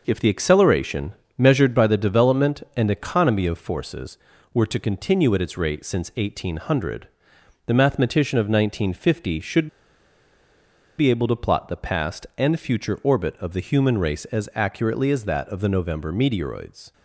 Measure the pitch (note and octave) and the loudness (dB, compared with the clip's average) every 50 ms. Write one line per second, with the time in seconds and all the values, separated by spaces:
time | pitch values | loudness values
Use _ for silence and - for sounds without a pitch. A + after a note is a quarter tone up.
0 | _ - A2 - - A2 G2 - - - F3+ G3 G3+ D#3 G2 C#2+ C2+ - - C#2+ | _ -2 -2 2 2 0 0 0 4 4 6 6 6 6 4 2 0 -4 -6 -8
1 | C#2 F2 - _ _ _ _ - B2+ C3+ C3+ C3+ C#3 C3 A#2 B2+ A2+ G#2+ G#2+ G2+ | -8 -8 -12 _ _ _ _ 4 4 6 6 6 4 4 4 2 4 4 2 2
2 | G#2+ G2+ F#2 A#2 A#2+ B2+ C3 C3+ C#3+ C#3+ C#3+ - - _ _ B2 A2+ G#2 G2+ - | 0 0 2 4 4 4 4 2 0 0 -2 -4 -12 _ _ -2 0 0 0 -2
3 | - - - F3 F3 C#3+ A2 G2 F#2 E2+ E2+ - - - F2+ D2 - - - C2+ | -6 -4 0 2 2 2 2 2 0 -2 -2 -4 -6 -6 -6 -6 -6 -10 -12 -12
4 | C2 - - _ _ _ _ _ _ _ _ A#2 A2 - - A#2 - A2+ G2 - | -12 -12 -16 _ _ _ _ _ _ _ _ 0 0 0 -2 -4 -2 -2 -4 -4
5 | - - F#3+ F#3+ E3 A#2+ G2+ F2+ F2+ E2 - F2+ E2+ D#2 D2+ D2 - - - F#2 | 0 0 2 2 4 2 2 2 0 -4 -4 -4 -2 -2 -2 -6 -8 -6 -4 -4
6 | E2+ - _ - G#2 G2+ - - - F#2 D#2 E2 - - D#3 C3+ F2+ C#2 A1 - | -4 -6 _ -6 -6 -6 -6 -6 -6 -6 -6 -6 -2 -2 -2 -2 -2 -4 -8 -8
7 | - _ _ _ _ _ _ _ _ _ _ _ _ - A#2 B2+ C3+ C#3+ - - | -12 _ _ _ _ _ _ _ _ _ _ _ _ 0 2 4 4 2 2 0
8 | C3 A#2+ - D#3 C#3+ - - A#2+ G#2+ G2+ A2 G#2+ G#2+ G#2 - - G#2+ F#2+ F2 - | -2 2 2 0 0 2 0 0 0 2 2 2 2 2 0 -2 -2 -2 -2 0
9 | - F3 D#3+ - - F2+ E2 D#2 - - - E3 D#3 D3+ _ _ _ _ _ _ | 0 0 0 0 -2 -4 -4 -4 -6 -2 -2 -2 -2 -2 _ _ _ _ _ _
10 | _ _ _ _ _ _ _ _ _ _ _ _ _ _ _ _ _ _ _ - | _ _ _ _ _ _ _ _ _ _ _ _ _ _ _ _ _ _ _ 0
11 | D3+ C3 A#2+ A#2 A#2+ A2+ A#2+ - - G#2 F2 - - - F2 - - - F#2+ E2 | 2 2 2 2 2 0 0 -2 0 0 0 0 0 -8 -10 -10 -6 -4 -2 -2
12 | D2+ E2 - - - - _ - B2+ D3 E3 D#3 - - B2 G#2+ - - G2 - | -2 -4 -6 -8 -18 -16 _ -2 0 0 0 -2 -2 -4 -4 -2 -2 -4 -4 -2
13 | - C#3 C3+ G#2 F2 D2+ - - G2 E2+ E2+ F#2 - - C#3 C#3 C3+ C3 A#2+ G#2 | 0 0 0 2 0 -4 -6 -6 -10 -6 -6 -6 -4 0 0 2 2 2 2 2
14 | F2 D2+ D2+ - - - - A2 G#2 - _ A2+ G#2+ G2 - - A#2 A2 A2+ A#2 | 0 -2 -2 -4 -8 -6 -6 -6 -6 -4 _ -4 -4 -4 -2 -2 -2 -2 0 0
15 | C3+ C#3 C#3+ C3 G#2 G2+ D#2 C#2+ C2+ - G#2 F#2 G#2 G#2 G2 F#2+ F2 E2+ D#2+ D#2 | -2 -2 -2 -2 -2 -2 -4 -4 -4 -6 -6 -2 -2 0 0 0 -2 -2 -6 -6
16 | D#2 D#2 E2+ G#2 C3+ C#3 A#2 F2+ D2+ C2+ A1 G1+ G1+ G1+ _ - - - _ _ | -6 -6 -2 0 0 0 0 -2 -4 -6 -8 -10 -14 -16 _ -20 -20 -20 _ _